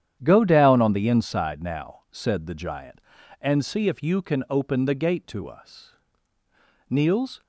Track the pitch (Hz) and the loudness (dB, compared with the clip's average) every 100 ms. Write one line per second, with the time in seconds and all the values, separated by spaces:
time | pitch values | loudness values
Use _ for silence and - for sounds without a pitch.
0 | _ _ 131 202 202 151 143 127 113 101 | _ _ 4 4 6 6 6 6 4 2
1 | 107 120 - 101 80 76 85 78 65 - | 2 2 0 -4 -4 -6 -8 -8 -12 -20
2 | _ - 123 95 80 82 87 71 67 - | _ -6 -4 -4 -6 -10 -10 -10 -16 -20
3 | _ _ - - 139 143 131 214 208 147 | _ _ -20 -8 -2 -2 -2 -4 -4 -2
4 | 151 190 - 143 - 139 135 131 131 135 | -4 -4 -2 -4 -2 -4 -2 -2 -2 -2
5 | 165 180 - 101 73 55 - - - _ | -2 -4 -8 -12 -12 -16 -20 -20 -20 _
6 | _ _ _ _ _ _ _ _ _ 131 | _ _ _ _ _ _ _ _ _ -2
7 | 151 208 262 - | 0 0 -4 -10